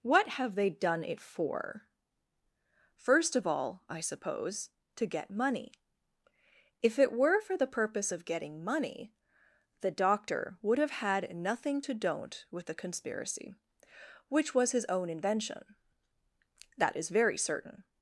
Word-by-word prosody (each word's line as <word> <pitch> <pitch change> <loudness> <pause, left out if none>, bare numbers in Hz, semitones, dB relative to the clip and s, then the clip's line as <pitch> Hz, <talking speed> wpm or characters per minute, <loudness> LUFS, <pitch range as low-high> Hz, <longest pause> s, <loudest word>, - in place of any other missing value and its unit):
"What 360 - +7
have 255 -7 -2
they 200 -1 +4
done 165 -1 0
it - - -5
for? - - -5 1.1
First 310 +5 +5
of 250 - +2
all, 155 +3 -1
I 165 - -7
suppose, 180 +4 -4 0.2
to 230 - 0
get - - -5
money. 250 +3 -1 1.1
If 230 +1 +4
it 270 -2 +7
were 290 - +5
for 385 -3 -3
the 265 - +3
purpose 215 -5 0
of 175 -2 -6
getting 160 -1 -6
money 255 - -3 0.7
the 190 - +1
doctor 195 0 +1
would 225 +5 +3
have 300 0 +3
had 195 -8 -1
nothing 235 - -2
to 275 -1 -4
don't 185 -7 -4
with 175 0 -9
the 160 - -6
conspiracy, 180 +1 -6 0.7
which 300 0 +2
was 250 0 +5
his 245 -2 +2
own 180 -1 -1
invention. 210 +5 -3 1.0
That - - +2
is - - -3
very 225 +1 +4
certain. 200 -1 -2
215 Hz, 145 wpm, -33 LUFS, 185-260 Hz, 1.1 s, What